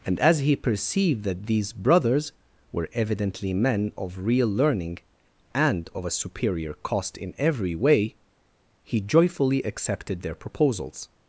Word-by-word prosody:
And 90 Hz, -1 st, -1 dB
as 155 Hz, +3 st, +6 dB
he 145 Hz, +1 st, +3 dB
perceived 120 Hz, -, 0 dB
that 95 Hz, 0 st, -4 dB
these 110 Hz, -1 st, -1 dB
brothers 140 Hz, -, +3 dB, 0.4 s
were 85 Hz, -2 st, -3 dB
evidently 105 Hz, -4 st, -2 dB
men 105 Hz, 0 st, +1 dB
of 95 Hz, 0 st, -7 dB
real 120 Hz, +4 st, +2 dB
learning, 100 Hz, -, 0 dB, 0.5 s
and 85 Hz, -1 st, +1 dB
of -, -, -6 dB
a -, -, -3 dB
superior 80 Hz, -4 st, -2 dB
cost -, -, -4 dB
in -, -, -9 dB
every 120 Hz, -, 0 dB
way, 110 Hz, -, +3 dB, 0.7 s
he 115 Hz, -, -2 dB
joyfully 135 Hz, -, +3 dB
accepted -, -, -4 dB
their -, -, -6 dB
proposals. 135 Hz, -10 st, -2 dB
110 Hz, 140 wpm, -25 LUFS, 95-140 Hz, 0.7 s, as